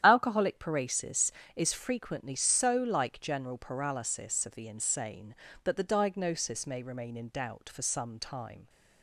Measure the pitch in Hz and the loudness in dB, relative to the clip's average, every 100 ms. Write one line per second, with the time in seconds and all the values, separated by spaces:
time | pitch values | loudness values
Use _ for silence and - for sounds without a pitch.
0 | 196 247 247 214 196 - - 151 127 - | 10 10 6 2 2 0 -2 -2 0 -4
1 | - - - - - - 170 - - 247 | -2 0 -2 -2 -12 0 0 0 -2 -4
2 | - 156 139 131 - - 254 247 247 175 | -2 -8 -6 -2 2 4 4 4 2 2
3 | 123 - - 139 127 123 - 131 143 131 | 0 -2 -4 -4 -4 -8 -6 -4 -2 -2
4 | 113 - 101 - 110 113 110 107 - - | -4 -6 -2 -2 -2 -6 -10 -4 -2 -2
5 | 110 95 107 - - - - 180 185 208 | -4 -8 -14 -16 -20 -2 0 0 2 4
6 | 202 190 180 165 - 113 147 127 123 123 | 4 2 -2 0 -2 -4 -6 -6 -6 -8
7 | 120 117 117 143 123 - - - 123 - | -6 -8 -6 -4 -6 -6 -14 -6 -2 -2
8 | 120 113 - 131 110 104 - _ _ _ | -4 -8 -8 -8 -8 -12 -20 _ _ _